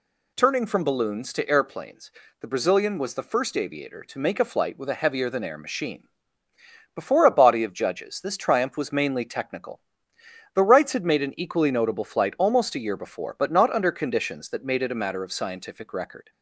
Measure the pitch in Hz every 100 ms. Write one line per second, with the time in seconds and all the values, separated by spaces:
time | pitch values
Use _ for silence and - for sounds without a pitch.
0 | _ _ _ - 254 262 220 196 143 131
1 | 107 104 127 - - 143 135 92 64 -
2 | - - - _ 120 127 156 196 208 190
3 | 127 - - 233 262 135 90 76 69 85
4 | - 139 147 202 247 - 87 - 135 123
5 | 156 131 127 120 92 76 78 - 143 82
6 | _ _ _ _ _ _ - - _ -
7 | - 294 302 180 127 113 110 90 104 92
8 | - - 196 - - 131 135 - 143 143
9 | 143 131 117 127 - - - - _ _
10 | _ _ - - - - 196 262 247 -
11 | 170 151 139 - 175 170 151 123 110 101
12 | 104 113 101 - 196 247 - 143 110 95
13 | 87 - - - 139 165 226 226 185 -
14 | 143 113 - 78 - - 135 131 127 120
15 | 101 92 92 - 104 92 95 - 107 95
16 | 87 - _ _